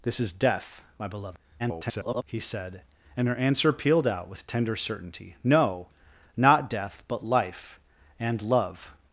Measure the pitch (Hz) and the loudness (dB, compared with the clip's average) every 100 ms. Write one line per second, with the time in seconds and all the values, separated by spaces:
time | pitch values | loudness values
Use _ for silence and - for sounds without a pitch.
0 | 120 - 110 85 131 95 - - - _ | -2 0 -2 2 0 0 -6 -20 -20 _
1 | 101 104 98 87 _ - 120 82 113 107 | -8 -8 -10 -14 _ -6 -4 -4 -6 -6
2 | 98 120 - 113 - 110 92 95 - _ | -4 -6 -6 -6 -4 -6 -8 -12 -20 _
3 | _ - 123 120 131 139 160 143 143 165 | _ -2 0 2 2 4 2 2 2 4
4 | 131 92 87 92 - 120 113 110 - 107 | 2 -2 -8 -14 -6 -2 -2 -2 -6 -8
5 | 90 - 90 - 123 156 127 90 90 _ | -10 -14 -16 -4 4 4 4 -2 -12 _
6 | - - _ - 135 147 135 107 101 - | -20 -20 _ 4 6 6 4 -4 -4 -10
7 | - 117 113 123 95 - - - _ _ | -8 -6 2 2 2 -8 -18 -20 _ _
8 | - _ 117 113 107 123 92 92 - - | -20 _ -2 -2 2 2 2 -8 -20 -20
9 | _ | _